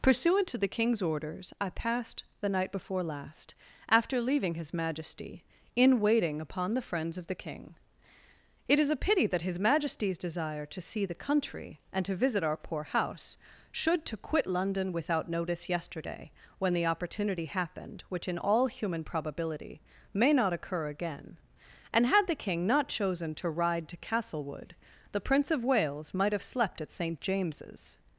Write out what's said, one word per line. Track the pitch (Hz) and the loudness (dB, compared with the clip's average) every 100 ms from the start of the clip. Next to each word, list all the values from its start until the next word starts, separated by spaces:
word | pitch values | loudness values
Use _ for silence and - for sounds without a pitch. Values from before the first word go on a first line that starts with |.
Pursuant | - 254 330 392 381 | 4 4 4 4 0
to | 208 | -2
the | 190 | -2
King's | - 233 226 | 0 0 0
orders, | 180 156 151 156 180 - | 0 -2 -4 -8 -10 -6
I | 190 | -6
passed | - 233 240 233 - - _ | -4 -2 -2 -4 -8 -10 _
the | 202 | 0
night | 190 185 | 0 0
before | 196 - 185 | -4 -2 -2
last, | 170 147 139 - - - - - - | -2 -4 -8 -12 -16 -16 -20 -20 4
after | 226 - 254 | 4 4 -2
leaving | 233 285 190 | 2 2 2
his | 165 160 | -2 -4
Majesty, | 170 165 156 156 - - 175 _ _ _ | -2 -2 -4 -8 -8 -10 -12 _ _ _
in | - 262 247 | 4 6 6
waiting | 208 233 170 151 | 6 4 4 -2
upon | 156 185 180 | -6 -4 -2
the | 247 | -2
friends | - 170 165 165 | -2 -2 -2 -6
of | 165 | -6
the | |
King. | 180 165 139 - 170 _ _ - - - - _ _ - | -8 -8 -12 -14 -20 _ _ -20 -20 -20 -20 _ _ 2
It | 277 | 4
is | 285 | 6
a | |
pity | 294 - 415 214 | 2 4 4 4
that | 175 | 2
his | 175 175 | -2 2
Majesty's | 208 294 285 - 202 175 | 4 4 2 0 0 0
desire | 175 165 156 151 | -4 -2 -4 -4
to | 147 - | -6 -4
see | - 214 | -2 0
the | 190 | -2
country | 170 - 294 - - 87 - _ | -4 0 0 0 -8 -10 -14 _
and | - | -4
to | 185 | -2
visit | 185 262 214 | 0 2 2
our | 160 156 | 0 -2
poor | - 156 | -4 -6
house | 151 240 170 175 - - - - _ | -2 -2 -2 -4 -8 -8 -14 -20 _
should | - - 339 - | 0 2 2 -2
to | 208 | -8
quit | - 311 - | 0 0 2
London | 180 196 196 190 | 0 0 0 -2
without | 170 160 165 - | -4 -2 -2 0
notice | 170 170 170 - | -4 -2 -2 -2
yesterday, | 175 - 165 - - - - - _ | -2 -2 -6 -8 -10 -12 -20 -20 _
when | 190 | 0
the | 175 | 2
opportunity | 170 165 170 - 202 180 | 2 0 -4 -2 -2 -2
happened | 156 190 175 - - 180 - | -4 -4 -4 -6 -12 -14 -6
which | 175 - | -4 -2
in | 175 | -2
all | 202 220 254 | 2 4 2
human | - 202 165 | 0 -4 -4
probability | 156 170 151 147 165 151 - 147 _ - - | -4 -4 -4 -4 -4 -6 -10 -14 _ -20 -8
may | 196 254 | 2 4
not | 285 202 | 4 4
occur | 170 - 180 151 | 0 -2 -2 -2
again; | 147 170 143 - 165 _ - - - - | -4 -6 -6 -12 -18 _ -20 -20 -20 0
and | 233 240 | 2 4
had | 403 370 | 4 4
the | |
King | 294 - 170 180 | -2 0 0 4
not | 277 - | 2 2
chosen | - 196 175 160 | 0 0 0 -4
to | 156 175 | -2 -2
ride | 156 170 170 160 | 0 0 0 -4
to | - | -12
Castlewood, | - 233 226 151 139 - - - - - - | -4 -2 -2 -4 -6 -8 -12 -18 -20 -20 -4
the | 208 | -4
Prince | - 277 285 | 2 2 4
of | 294 | 0
Wales | 240 254 151 143 156 | 4 4 2 -2 -6
might | 185 202 | 0 2
have | 208 | 2
slept | - 254 214 - | 0 0 0 0
at | 156 | -4
Saint | - 170 165 | -2 -2 -2
James's." | - 196 175 147 - - - - _ | -2 0 0 -4 -10 -8 -8 -8 _